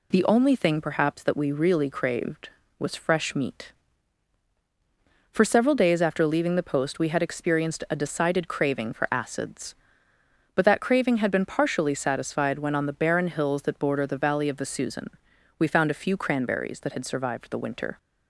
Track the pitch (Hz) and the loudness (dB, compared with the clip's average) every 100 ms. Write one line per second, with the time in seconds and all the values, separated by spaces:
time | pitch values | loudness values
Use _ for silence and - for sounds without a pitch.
0 | _ 185 - 220 269 262 165 151 151 147 | _ 2 4 4 4 4 2 0 -2 0
1 | 143 - - - 143 143 170 170 143 - | 0 0 -4 0 -2 0 2 2 0 -2
2 | 131 120 - 156 - _ _ _ - - | -2 -2 -6 -8 -18 _ _ _ -8 -6
3 | - 160 - 147 120 _ - _ _ _ | 0 0 0 -4 -4 _ -20 _ _ _
4 | _ _ _ _ _ _ _ _ _ _ | _ _ _ _ _ _ _ _ _ _
5 | _ _ _ - 214 233 247 285 180 170 | _ _ _ 2 4 6 4 4 4 4
6 | 170 - 160 160 170 180 - 139 139 - | 2 2 2 2 0 -2 0 -2 -2 -2
7 | 160 170 170 - 180 160 160 - - 147 | -2 0 -2 -4 0 0 0 -6 -6 -4
8 | 147 - 170 180 165 - 147 131 113 - | -4 0 0 0 -4 -2 0 0 -6 -4
9 | - 127 113 - 113 - - - _ _ | -2 -2 -4 -8 -8 -10 -18 -18 _ _
10 | _ _ _ _ _ - 190 202 - 254 | _ _ _ _ _ 2 4 4 2 2
11 | 254 233 208 190 190 - 294 - 147 139 | 2 2 2 0 0 0 0 2 -2 0
12 | - 135 131 - 143 139 147 147 143 139 | -2 -2 -4 -2 0 0 -2 -2 -2 0
13 | 160 175 180 160 143 143 151 - 143 143 | 2 2 0 0 0 0 -2 -2 -2 0
14 | 139 139 147 147 147 139 139 - 120 - | -2 0 0 0 -2 -4 -6 -4 -6 -6
15 | - _ _ _ _ _ 160 170 151 147 | -12 _ _ _ _ _ 2 2 2 -2
16 | - 190 - 139 123 - 62 - - - | -4 -4 -2 -2 -2 -4 -6 -8 -8 -8
17 | 127 131 127 113 - 117 117 - - - | -6 -4 -4 -6 -8 -8 -6 -6 -8 -8
18 | _ _ | _ _